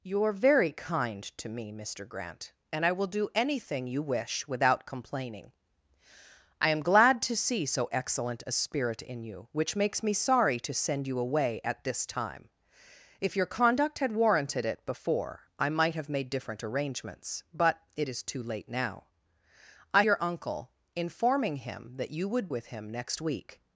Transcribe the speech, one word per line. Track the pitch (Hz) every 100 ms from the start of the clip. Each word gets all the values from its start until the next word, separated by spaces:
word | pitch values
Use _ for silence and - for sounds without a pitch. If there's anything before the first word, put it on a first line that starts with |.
"You | 185 202
are | 214
very | 196 254 285 175
kind | - - 165 120 101 - -
to | 113
me, | 117 107
Mister | 107 107 -
Grant, | 101 98 87 - - _ _
and | 156 170
I |
will | 180
do | 196 208 208
anything | 214 262 285 - 139
you | 127 131
wish | 151 120 110 - -
without | 127 131 127 -
complaining." | 131 117 135 127 104 - _ _ _ _ _ _ - - - _ _
"I | 156
am | 156
glad | 151 202 247 247
to | - 233
see | - 240 135
so | - 120
excellent | 131 - - 120 117 -
a |
spirit | 117 - - 120 113
in | - 120
you, | 113 95 110
which | 151 160
makes | 208 202 -
me | 214
sorry | 208 - 254 180 123
to | -
send | 131 - 139
you | 135 127
away | 123 151 131 110
at | 117 120
this | - - -
time. | - 110 67 - _ _ _ - - - _
If | 190
your | 196
conduct | 180 - 240 247 302 -
had | 262
warranted | 214 226 170 143 135
it | 113 - -
before, | 123 - 135 69 - _ -
I | 143
might | 156 160
have | 160 147
made | 143 131
different | 135 - 110
arrangements; | 110 127 147 123 107 - - - _
but | 156 165 - _
it | - 139
is | 120
too | - 135
late | 117 110 -
now. | 123 120 95 _ _ _ _ _ _ - - -
I | 196
your | 214 208
uncle, | 175 175 131 85 - _ _ 175
informing | 170 - 233 277 220 143
him | 113 95 123 131
that | 127
you | 156 196
would | 247 185
with | 120 -
him | 117 107
next | 117 - -
week. | 160 113 - - _